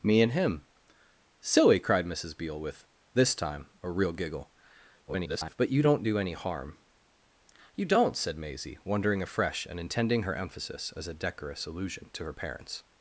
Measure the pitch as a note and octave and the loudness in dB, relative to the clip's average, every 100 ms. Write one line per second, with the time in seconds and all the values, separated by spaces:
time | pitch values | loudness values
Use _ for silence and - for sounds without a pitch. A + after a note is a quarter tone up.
0 | G#2 A2 A#2 D3 E3+ D#2 - _ _ _ | 6 6 6 4 0 -2 -10 _ _ _
1 | _ _ _ _ - - C#4 C3 - F#2+ | _ _ _ _ 2 6 8 6 4 2
2 | F2 E2 E2+ D2+ D#2+ D2+ D#2 - - _ | 2 -6 -8 -8 -6 -6 -8 -10 -20 _
3 | _ B2 B2+ - D#2 D2 - _ F2+ F2 | _ 4 4 2 -4 -4 -12 _ -4 0
4 | F#2 E2+ E2 D2+ C#2+ _ _ - - _ | 0 0 -4 -6 -10 _ _ -20 -20 _
5 | - F#2+ E2 D#2+ D#2+ - B2 C3+ D3 D3 | -6 -4 -2 -4 -6 -2 2 4 4 4
6 | A2+ G#2 F#2 E2 F#2+ D#2 C#2 - _ _ | 2 0 0 -4 -4 -6 -8 -14 _ _
7 | _ _ _ _ _ _ - - F#3 G3 | _ _ _ _ _ _ -14 -6 2 4
8 | A#3 B2 - D#2 D2+ C#2+ G2+ - F#2+ G2+ | 4 0 -4 -4 -8 -8 -12 -10 -2 2
9 | G2+ G2 F2+ - F2 - - E2+ E2+ - | 2 2 -2 0 0 -2 -8 -8 -4 0
10 | A2+ A#2+ F#2+ F2 F#2 - - - - - | 2 0 0 -4 -6 -8 -10 -10 -10 -8
11 | E2+ D#2+ F#2 - D2 C#2+ - E2 F#2+ - | -10 -6 -6 -6 -10 -8 -8 -6 -6 -8
12 | - - D#2+ D2 E2 - - - _ _ | -12 -10 -10 -8 -10 -10 -12 -14 _ _